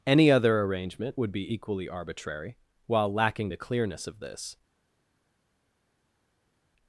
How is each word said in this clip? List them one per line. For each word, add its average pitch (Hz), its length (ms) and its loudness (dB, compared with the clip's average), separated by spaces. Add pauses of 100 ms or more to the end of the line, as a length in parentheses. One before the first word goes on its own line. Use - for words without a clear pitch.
Any 147 260 8
other 113 300 4
arrangement 95 560 -4
would 110 160 -2
be 98 200 -4
equally 98 380 -4
arbitrary, 82 680 -10 (280)
while 107 260 2
lacking 107 400 0
the 85 80 -6
clearness 113 500 -4
of 107 120 -12
this. - 380 -12 (2250)